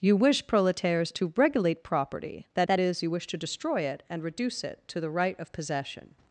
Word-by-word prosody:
You 205 +2 +7
wish, 265 +6 +5
proletaires, 180 -5 +3
to 185 -3 -2
REGULATE 240 - +3
PROPERTY; 135 0 -4
that 180 -1 +3
that 190 -1 +4
is, 180 -1 +1
you 165 - -1
wish 175 0 -3
to 180 - -5
destroy 165 - -2
it 135 -1 -4
and 170 -1 -6
reduce 240 +10 -3
it - - -9
to 175 - -5
the 160 -1 -3
right 180 +2 0
of 165 - -11
possession. 145 -4 -6
175 Hz, 210 wpm, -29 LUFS, 165-195 Hz, -, You